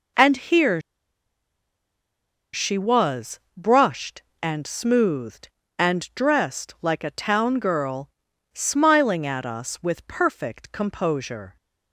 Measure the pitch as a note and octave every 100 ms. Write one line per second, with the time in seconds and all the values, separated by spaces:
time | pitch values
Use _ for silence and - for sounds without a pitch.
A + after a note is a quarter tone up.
0 | _ - C#4 C4+ - E4+ C#4+ E3 - _
1 | _ _ _ _ _ _ _ _ _ _
2 | _ _ _ _ _ - - G3 G3+ B3
3 | E3 B2+ A2 - _ - F3+ B3+ A#3 B2+
4 | - - _ _ E3 D#3 C#3+ - A#3 B3
5 | G#3 C#3+ A2+ - - _ _ - F3 F3+
6 | - - C4+ D4 D3 - - - E3+ D#3+
7 | D#3 - - G#3 A#3 B3+ G3+ E3 C3+ C3
8 | C#3 _ _ _ _ - - C#4+ D#4 D4+
9 | B3+ E3+ D3 C3 B2+ A2+ A#2+ - F3 E3
10 | - - F4 - B2+ - - - G#3 -
11 | E3+ D3 - A#2 F#2+ _ _ _ _